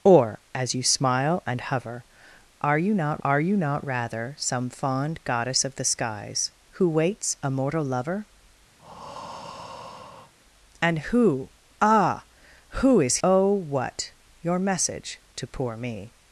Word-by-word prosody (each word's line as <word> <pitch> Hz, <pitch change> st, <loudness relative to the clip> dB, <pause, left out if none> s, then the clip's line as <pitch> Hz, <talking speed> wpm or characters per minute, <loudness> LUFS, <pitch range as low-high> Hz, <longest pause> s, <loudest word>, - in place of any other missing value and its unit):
Or, 155 Hz, -, +7 dB, 0.2 s
as 130 Hz, -2 st, -1 dB
you 125 Hz, -, -4 dB
smile 135 Hz, +6 st, +3 dB
and 125 Hz, +1 st, -4 dB
hover, 120 Hz, -2 st, -6 dB, 0.6 s
Are 145 Hz, +1 st, +3 dB
you 195 Hz, +7 st, +1 dB
not 155 Hz, -5 st, -2 dB
Are 140 Hz, +1 st, +3 dB
you 190 Hz, +7 st, +1 dB
not 145 Hz, -5 st, -2 dB
rather 120 Hz, -1 st, -5 dB
some 125 Hz, -1 st, -2 dB
fond 135 Hz, +5 st, -3 dB
goddess 125 Hz, +1 st, +1 dB
of 135 Hz, 0 st, -7 dB
the 130 Hz, -, -6 dB
skies 105 Hz, -5 st, -1 dB, 0.2 s
who 185 Hz, -2 st, +2 dB
waits 165 Hz, +6 st, 0 dB
a 140 Hz, -, -2 dB
mortal 140 Hz, +4 st, -2 dB
lover? 150 Hz, +11 st, -4 dB, 2.6 s
And 165 Hz, -1 st, +3 dB
who, 180 Hz, -, +2 dB, 0.3 s
ah! 215 Hz, 0 st, +5 dB, 0.6 s
who 260 Hz, -4 st, +6 dB
is 125 Hz, -4 st, +4 dB
oh, 190 Hz, +2 st, +5 dB
what! 150 Hz, -10 st, -3 dB, 0.3 s
your 175 Hz, +1 st, -1 dB
message 190 Hz, -1 st, -1 dB, 0.2 s
to -, -, -7 dB
poor 120 Hz, -4 st, -6 dB
me?" 115 Hz, -3 st, -10 dB
140 Hz, 130 wpm, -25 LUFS, 125-175 Hz, 2.6 s, Or